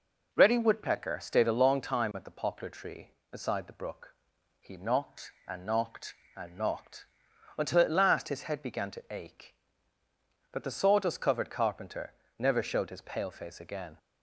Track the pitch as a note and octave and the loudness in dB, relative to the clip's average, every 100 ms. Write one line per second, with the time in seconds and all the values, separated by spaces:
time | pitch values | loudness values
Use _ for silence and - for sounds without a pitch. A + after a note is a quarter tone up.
0 | _ _ _ - G3+ A#3+ A3 - - G#2 | _ _ _ 6 6 8 4 2 0 -2
1 | - E2 - B2+ A#2 A#2 C3 C#3 - B2 | -2 -6 2 4 4 4 4 2 -2 -2
2 | A2 G2+ F#2 - G#2+ - F#2 - F#2 E2+ | -2 -4 -12 -4 -6 -4 -12 -10 -10 -12
3 | - _ _ G#2 - G2+ F2+ - F2+ - | -16 _ _ -8 -4 -4 -6 -8 -8 -8
4 | - _ _ _ _ _ - F2+ G2+ C3 | -20 _ _ _ _ _ -16 -8 0 0
5 | C#3 - - _ - F2+ F#2 A2+ A2+ - | 0 -16 -18 _ -12 -8 -2 0 -2 -8
6 | - - _ - F2 F2+ G#2+ D#2 - - | -14 -16 _ -14 -12 -2 -2 -2 -8 -20
7 | - _ _ _ - - D3 E3+ E3+ D#3+ | -20 _ _ _ -14 -4 2 4 4 4
8 | G3 D#3 - C3+ - D3 B2+ A2 G2+ - | 4 4 0 -6 -4 -4 -4 -4 -6 -8
9 | - G#2 E2+ - - _ _ _ _ _ | -10 -10 -10 -16 -20 _ _ _ _ _
10 | _ _ _ _ _ C3+ C3+ - G3 G3+ | _ _ _ _ _ -8 -6 2 4 4
11 | F#3+ - - A#2 G#2+ - A2+ - G2 E2+ | 2 0 2 2 -2 0 0 0 -10 -8
12 | - _ _ _ B2+ A#2+ G#2+ A2+ F#2+ F#2 | -10 _ _ _ 2 2 0 -2 -2 -8
13 | - - G2 - F2 - F2 G2 F2 D#2 | -8 -6 -6 -8 -14 -12 -10 -8 -8 -14
14 | _ _ | _ _